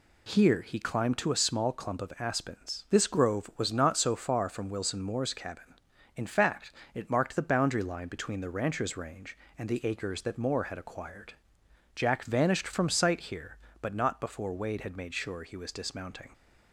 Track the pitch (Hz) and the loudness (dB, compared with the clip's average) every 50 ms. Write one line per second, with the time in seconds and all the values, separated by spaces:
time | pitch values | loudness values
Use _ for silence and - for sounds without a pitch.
0 | _ _ _ _ _ - - 202 214 165 113 87 - - - 113 - - - 117 | _ _ _ _ _ 2 6 8 8 8 6 4 0 -6 -6 -4 -4 0 0 2
1 | 113 123 123 - - 160 131 - - - 120 110 110 123 127 - - - 95 85 | 2 2 0 0 0 0 2 2 2 2 2 2 0 0 0 -2 -6 -6 -4 -4
2 | 98 92 - - - 113 110 - - 90 87 _ - - - - - _ - 208 | -6 -8 -6 -6 -6 -4 -4 -4 -6 -6 -14 _ -10 -10 -10 -10 -2 _ 4 4
3 | 202 - 220 175 131 110 104 104 - - - - 113 104 110 117 135 156 - - | 4 4 6 6 6 6 6 2 -2 -6 -6 -4 -2 0 2 4 4 4 4 4
4 | - 123 113 - - - 127 120 101 92 - - 101 95 101 98 92 - - 98 | 2 2 2 0 0 0 2 2 2 0 -2 -6 -6 -4 -4 -2 -2 -2 -2 -2
5 | 95 98 107 127 135 120 - - - 90 87 - - - - - _ _ _ _ | -2 -2 -2 -2 -2 -2 -4 -6 -8 -10 -10 -10 -16 -20 -20 -20 _ _ _ _
6 | - - _ - 117 - - - 208 170 - - - - - - - - - 120 | -20 -14 _ -6 -6 0 2 4 4 4 2 -4 -12 -18 -18 -20 -20 -10 -8 -10
7 | 110 - 120 123 131 - - - 160 - 135 127 135 139 127 113 95 90 87 87 | -2 2 2 2 2 2 0 -2 2 4 4 4 4 4 2 0 0 -2 -4 -6
8 | 90 87 - - - - 107 98 92 90 85 95 120 156 151 - 117 92 - 95 | -6 -8 -8 -8 -6 -4 -4 -4 -4 -4 -2 0 0 0 0 0 -2 -4 -4 -6
9 | 85 80 82 92 98 - - _ - - - - 117 107 120 117 - 110 110 - | -10 -10 -12 -14 -16 -16 -16 _ -20 -20 -10 -8 -2 -2 -2 0 0 -2 -2 -2
10 | - 101 92 90 - 117 110 - 117 131 143 127 98 - 95 90 - - - - | -4 -4 -4 -2 -4 -4 -4 0 0 2 2 0 0 -2 -6 -10 -10 -12 -10 -10
11 | 85 80 92 101 98 - - _ _ _ _ _ _ _ - _ _ _ _ - | -10 -10 -12 -14 -16 -18 -20 _ _ _ _ _ _ _ -20 _ _ _ _ 0
12 | 127 120 131 - - - 117 120 151 180 190 - - - - - 180 160 - - | 2 2 2 2 0 0 4 4 6 4 4 2 0 -2 0 2 2 2 4 4
13 | - 170 175 - - - 101 85 76 - - - - - - - - 110 101 104 | 4 4 2 0 -4 -8 -8 -8 -8 -12 -16 -20 -20 -20 -12 -6 -6 -4 0 2
14 | 120 131 - - - - - - 107 98 90 90 107 110 107 101 - 104 87 95 | 0 0 0 -2 -8 -8 -6 -4 -4 -4 -2 -2 -2 -2 -2 -4 -6 -8 -8 -8
15 | 90 85 85 - - 104 92 85 85 - - 92 87 82 - 101 87 - - 98 | -8 -6 -6 -6 -6 -6 -8 -8 -10 -10 -10 -10 -10 -8 -8 -6 -8 -6 -6 -6
16 | 92 90 - - - - - _ _ _ _ _ _ _ | -8 -8 -10 -12 -16 -16 -20 _ _ _ _ _ _ _